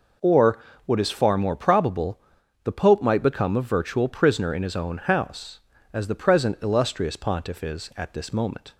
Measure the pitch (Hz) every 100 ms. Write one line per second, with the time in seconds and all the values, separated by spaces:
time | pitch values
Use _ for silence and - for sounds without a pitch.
0 | _ _ 180 160 113 113 - - - 113
1 | 101 - 117 98 95 - - 196 147 90
2 | 82 - _ _ _ _ - - 202 202
3 | 120 110 113 - 95 107 123 95 82 123
4 | 127 - 147 110 87 80 95 90 85 85
5 | - 185 - - - - _ _ _ 110
6 | 101 107 - 180 117 - 107 110 127 -
7 | 82 - 110 85 - 87 82 78 - -
8 | 85 78 - 107 113 - -